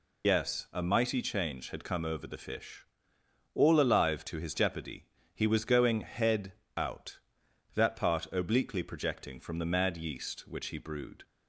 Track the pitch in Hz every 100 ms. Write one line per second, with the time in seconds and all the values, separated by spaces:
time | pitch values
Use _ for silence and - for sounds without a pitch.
0 | _ _ 101 90 73 - - 90 87 104
1 | 120 131 - 104 82 65 - 80 - 87
2 | 82 80 78 - - 64 - - _ _
3 | _ _ _ _ _ - 151 160 131 104
4 | 82 78 - 80 80 - 101 82 69 50
5 | _ _ _ - 110 110 - 123 123 113
6 | 92 - 113 110 98 - _ - 73 50
7 | - - _ _ _ _ _ - 110 -
8 | 95 82 - 92 87 120 - 95 82 82
9 | 82 - - 65 - 82 82 90 95 85
10 | 82 65 - - - 73 - 78 78 76
11 | 60 - - _